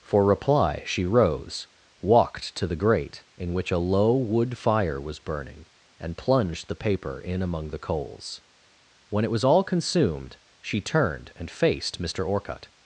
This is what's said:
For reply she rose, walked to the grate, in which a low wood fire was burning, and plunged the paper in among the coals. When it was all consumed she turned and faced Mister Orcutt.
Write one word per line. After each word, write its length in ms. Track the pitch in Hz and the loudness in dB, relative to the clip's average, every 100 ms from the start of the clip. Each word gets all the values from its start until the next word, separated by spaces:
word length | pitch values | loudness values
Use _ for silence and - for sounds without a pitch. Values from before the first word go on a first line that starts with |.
For 240 | - 104 | 4 4
reply 580 | 101 98 - 143 85 71 | 6 4 4 4 4 0
she 200 | - - | -6 -2
rose, 600 | 90 117 98 69 - - - _ _ _ | 2 4 4 2 -8 -14 -16 _ _ _
walked 540 | 87 117 85 - - | 4 4 4 -4 -12
to 120 | - 87 | -6 -4
the 80 | |
grate, 480 | 80 101 98 69 - _ - | 0 2 2 0 -12 _ -8
in 160 | 90 | -4
which 180 | 90 - | -4 -2
a 60 | 90 | -2
low 400 | 90 95 110 131 | 2 2 4 2
wood 400 | 113 113 123 120 | 2 0 0 0
fire 420 | 120 110 90 69 | 2 2 0 -2
was 200 | 73 76 | -8 -10
burning, 480 | - 76 69 76 - _ _ _ | -6 -6 -8 -16 -20 _ _ _
and 180 | 82 85 | -10 -6
plunged 500 | - 131 95 87 - | 2 2 2 -4 -8
the 80 | |
paper 460 | - 110 95 71 67 | -4 -2 -2 -4 -8
in 200 | - 92 | -6 -4
among 280 | 92 82 78 | -2 -4 -6
the 100 | 78 | -8
coals. 640 | - 80 64 - - - _ _ _ _ _ _ _ | -4 -4 -4 -12 -14 -16 _ _ _ _ _ _ _
When 140 | 101 | -2
it 80 | 110 | 0
was 120 | 113 | 2
all 200 | 131 170 | 4 4
consumed 720 | 190 180 - 180 110 71 65 - _ _ | 4 -2 0 2 2 0 -10 -18 _ _
she 180 | - 107 | -4 -4
turned 500 | - 160 107 67 - | 0 0 0 -2 -12
and 140 | - 85 | -12 -12
faced 500 | - 160 73 - - | 0 0 0 -6 -6
Mister 260 | 85 - | -6 -4
Orcutt. 440 | 85 98 - 65 - _ | -2 -2 -2 -12 -14 _